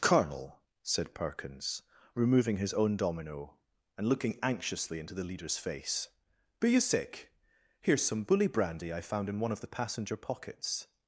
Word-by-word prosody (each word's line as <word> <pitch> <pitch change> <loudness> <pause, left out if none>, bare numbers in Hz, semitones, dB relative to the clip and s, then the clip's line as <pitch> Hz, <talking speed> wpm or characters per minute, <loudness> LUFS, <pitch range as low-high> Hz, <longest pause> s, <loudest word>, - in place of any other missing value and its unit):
"Colonel," 65 +1 +3 0.2
said - - 0
Perkins, 70 -1 -5 0.3
removing 120 -2 +5
his 100 0 -1
own 105 -1 +3
domino, 75 -6 -4 0.4
and 105 - -2
looking 130 -2 +1
anxiously 125 -9 -1
into 80 +2 -10
the 95 0 -4
leader's 90 +1 -2
face, - - -2 0.5
"be 230 +1 +5
you 255 0 +7
sick? 470 - 0 0.5
Here's 140 - +4
some 110 -6 +3
bully 200 - +5
brandy 85 - -1
I 85 - -4
found 100 +3 -3
in 100 +1 -3
one 115 0 0
of 105 - -4
the - - -9
passenger' 115 -3 -4
pockets." - - -4
105 Hz, 155 wpm, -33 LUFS, 85-125 Hz, 0.5 s, you